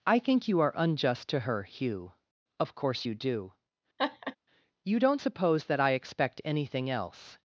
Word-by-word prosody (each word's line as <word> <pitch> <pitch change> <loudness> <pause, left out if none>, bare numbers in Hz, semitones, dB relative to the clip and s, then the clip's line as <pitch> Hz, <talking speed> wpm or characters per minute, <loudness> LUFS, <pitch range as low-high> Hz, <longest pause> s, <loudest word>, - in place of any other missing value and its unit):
"I 220 +4 +7
think 245 -1 +2
you 190 -6 +3
are 145 - +3
unjust 155 -7 +1
to 145 -4 0
her, 115 -4 -2
Hugh." 95 -2 -6 0.5
"Of - - -1
course 130 -4 -2
you 115 -3 -3
do. 105 -5 -4 1.3
You 220 +5 +1
don't 275 +2 +5
suppose 175 - +1
that 145 -3 0
I 135 -1 +5
expect 130 +1 -2
anything 140 -4 -2
else. 110 -9 -6
140 Hz, 160 wpm, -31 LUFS, 120-170 Hz, 1.3 s, I